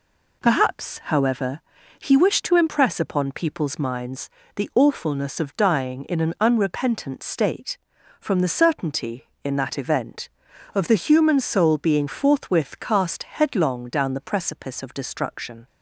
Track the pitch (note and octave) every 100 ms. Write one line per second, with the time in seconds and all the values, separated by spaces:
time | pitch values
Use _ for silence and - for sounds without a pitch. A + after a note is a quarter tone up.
0 | _ _ _ _ A#3+ A#3+ G#4+ - - -
1 | - D3+ C3+ C3 B2+ C#3+ _ _ _ _
2 | - C4+ F#4+ - - F4 E4 - A#3+ -
3 | D#3+ D3 C#3 - E3+ - D3 - C3+ B2
4 | B2 C3 - _ _ - G#3 - C#4+ -
5 | D#3+ C#3 C#3 - C#3+ - G3+ D3+ C3 B2+
6 | - E3 D#3+ - A3+ A#3 G3 - B3+ A3+
7 | - - - - G3+ - - - _ _
8 | _ _ - F3+ F3+ - E4 - D#3+ -
9 | A#2 A#2+ _ _ C#3+ C#3 C3+ - C3 D3
10 | A2+ - - _ _ - - G3+ F3+ A3
11 | - D#4 D#4 C#4 - G#3 E3 D#3 E3 D3
12 | C#3+ - C#4+ C#4+ - F3 C#3+ - - G#3+
13 | F#3 - - - D4+ G3+ D3+ B2 B2 D3+
14 | C3+ C3 - G3 - D3+ C3+ - C3 -
15 | B2+ - C#3+ - - A2+ A#2 _